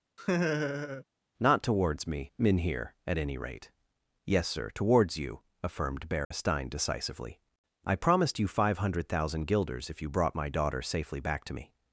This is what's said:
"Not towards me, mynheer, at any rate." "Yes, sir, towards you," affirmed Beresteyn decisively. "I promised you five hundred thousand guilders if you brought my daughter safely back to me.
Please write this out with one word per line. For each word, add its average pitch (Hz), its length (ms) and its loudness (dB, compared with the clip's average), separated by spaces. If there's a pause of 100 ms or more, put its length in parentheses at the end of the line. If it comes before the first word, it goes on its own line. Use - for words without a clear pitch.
(1400)
"Not 131 240 4
towards 92 440 2
me, 73 320 -4
mynheer, 85 560 2 (120)
at 85 120 0
any 69 200 -2
rate." - 320 -10 (540)
"Yes, 92 240 2
sir, 55 220 -4
towards 107 460 4
you," 67 260 -6 (200)
affirmed 73 460 -4
Beresteyn 73 600 -2
decisively. - 720 -6 (440)
"I 95 100 2
promised 175 440 2
you 104 100 2
five 104 300 2
hundred 87 300 0
thousand 78 380 0
guilders 85 440 0
if 78 120 -8
you 76 60 -4
brought 80 260 0
my 73 140 -2
daughter 71 340 0
safely 76 380 -4
back 73 240 -4
to 73 100 -8
me. 69 220 -10 (180)